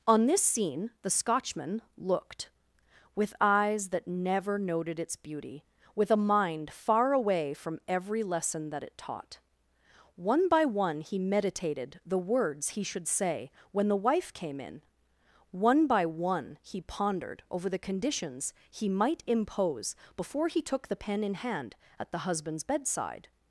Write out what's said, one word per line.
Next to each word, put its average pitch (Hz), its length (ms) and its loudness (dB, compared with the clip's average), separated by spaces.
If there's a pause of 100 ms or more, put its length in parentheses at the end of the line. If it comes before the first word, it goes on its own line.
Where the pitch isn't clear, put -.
On 220 180 8
this 339 160 4
scene 185 480 0 (140)
the 190 80 -2
Scotchman 220 680 0 (140)
looked, - 540 -4 (640)
with 202 240 0
eyes 208 500 4
that - 180 -2
never 185 500 0
noted 165 420 -2
its - 160 -6
beauty, 143 480 -12 (320)
with 208 140 2
a 220 80 8
mind 202 540 2
far 233 420 2
away 185 400 2
from 160 340 -8
every 196 360 -2
lesson 165 480 -2
that 147 120 -6
it - 140 -16
taught. - 400 -10 (800)
One 262 340 2
by 320 160 6
one 196 360 0
he 190 180 -4
meditated 180 840 -2
the 185 140 -2
words 180 520 0
he 208 140 -4
should 180 240 -6
say 147 440 -2 (200)
when 202 180 2
the 202 140 2
wife 294 300 0
came 143 260 -8
in. 113 220 -12 (680)
One 240 340 6
by 214 220 4
one 165 560 -2
he - 180 -8
pondered - 720 -4
over 185 180 -4
the 180 100 -4
conditions 185 760 -4 (180)
he 214 180 -2
might 208 380 0
impose 196 680 0 (220)
before 285 300 -2
he 320 160 0
took - 240 -4
the 208 80 -2
pen 214 280 -4
in 202 120 -2
hand 165 400 -6 (240)
at - 120 -8
the 170 80 -6
husband's 156 440 -4
bedside. 156 640 -4 (240)